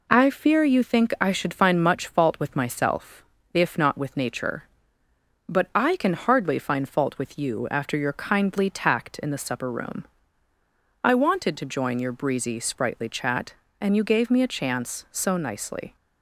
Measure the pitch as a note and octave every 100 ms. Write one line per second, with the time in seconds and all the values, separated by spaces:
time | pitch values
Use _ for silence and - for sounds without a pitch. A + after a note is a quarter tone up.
0 | _ A#3 C4+ - D4+ D#4 D4+ B3+ A#3 A#3
1 | A3+ - F#3+ F#3 F3+ - F#3+ F3 E3 -
2 | - - D#3+ - D3 - B2 - B2+ -
3 | - - _ _ _ E3+ F3 - D3 -
4 | C#3 - B2 - - D#3+ - _ _ _
5 | _ _ _ _ - F3+ - - C#4 F#4
6 | - - - C4 E3+ C3+ - C#3 C#3 -
7 | C3+ - C3+ - C#3+ G#2+ A#2+ C#3+ C#3+ D3+
8 | C#3+ - - G3+ G3 G3+ G3 - D#3+ B2
9 | - - D3 C#3 - B2 B2+ A#2 - -
10 | - _ _ _ _ _ _ _ _ _
11 | - B3 D4 F#4+ G3 D3+ C#3 C#3 B2+ B2
12 | B2+ A#2+ C#3 B2+ A#2+ A#2 - - A#2+ -
13 | A2+ - B2 B2 - - _ _ G3+ G#3
14 | G#3+ A3 A#3 B3 B3+ - C3+ B2+ B2 -
15 | - - - F#3 C#3 G#2 - - - _
16 | _ _